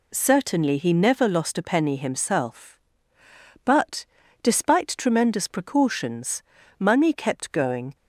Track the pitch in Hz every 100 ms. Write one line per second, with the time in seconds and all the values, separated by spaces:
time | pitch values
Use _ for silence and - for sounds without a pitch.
0 | _ - - 277 - 175 147 143 175 170
1 | 208 262 233 170 156 - - 170 151 135
2 | 135 131 - 190 117 - - _ _ _
3 | _ _ _ - - _ - 294 - -
4 | - _ _ _ 247 - - 339 330 -
5 | 254 226 240 208 - - 180 285 262 -
6 | 123 117 123 - _ _ _ _ 190 247
7 | 320 294 226 - - 165 131 123 127 -